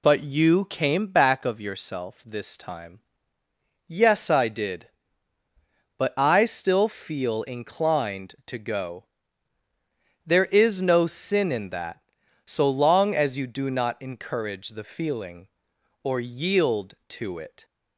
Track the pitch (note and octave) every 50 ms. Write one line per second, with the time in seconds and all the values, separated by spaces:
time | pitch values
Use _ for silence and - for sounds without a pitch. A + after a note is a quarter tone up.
0 | - D3 D3 C#3 D3+ C#3+ C3+ D3+ D#3+ D#3+ E3 F#3+ G3 _ - - D#3+ C#3 D3 F#3
1 | G#3+ F#3+ F#3 F3 C#3 C3 C3 - - B2+ A2 G#2+ G#2 G2+ G2 - - - G#2+ F2+
2 | F2+ F#2+ - - - A2+ G#2+ G#2 G2 - - - - - F2+ E2+ E2+ E2+ F2+ G2+
3 | _ _ _ _ _ _ _ _ _ _ _ _ _ _ _ _ _ _ E3 F3+
4 | A3+ A3+ G#3 G3 - - D#3+ C#3 B2 A2+ G#2+ A#2 G#2+ G2 F#2 E2 - _ _ _
5 | _ _ _ _ _ _ _ _ _ _ _ _ _ _ _ _ _ _ _ _
6 | C3 C3 - C3+ C#3 D3 E3+ G3 A3 A3 - - - F#3+ F#3 F#3+ G#3 A3 - -
7 | - - D#3 C#3 B2+ A#2+ A2 A2 - C#3 B2 B2 A2+ - - - D#3+ D#3+ D#3+ D3
8 | A#2+ G#2 G2 F#2+ F#2+ F#2 - _ _ - - A2+ G2+ A#2 G#2+ G2+ F#2 F2 F2 -
9 | _ _ _ _ _ _ _ _ _ _ _ _ _ _ _ _ _ _ _ _
10 | _ _ _ _ _ D#3+ E3 F#3 F#3+ - F#3+ G#3 A3+ A#3 G3+ F#3 F#3 F3+ E3+ F3
11 | E3+ D#3+ - - - - G3+ G3+ G3+ F3 C3+ A2+ G2+ F#2 F2+ F2 E2+ E2+ E2+ _
12 | _ _ _ _ _ _ _ _ _ - - - D3 C#3 C3+ C3+ C#3+ D3+ F3 F#3+
13 | G3+ G#3 G3+ - D3 C#3 B2+ C#3+ C3+ B2 A2 C3+ C3+ C3+ C3 B2+ B2 A#2+ A#2+ _
14 | C3+ C3 B2+ - - - D3 A#2+ A2 G#2 G2+ F#2+ F#2+ - A2 G#2+ G#2 - - -
15 | E3 D#3 C3+ A2+ G2 F2 F2 F2 F#2+ _ _ _ _ _ _ _ _ _ _ _
16 | _ C3+ C3 B2 A#2+ B2 A#2+ B2 D#3 F#3 G3 F#3 E3 C3+ A2+ G#2 F#2+ F#2+ - _
17 | _ _ - - A#2 G2 F2+ E2 D#2 - _ - - _ _ _ _ _ _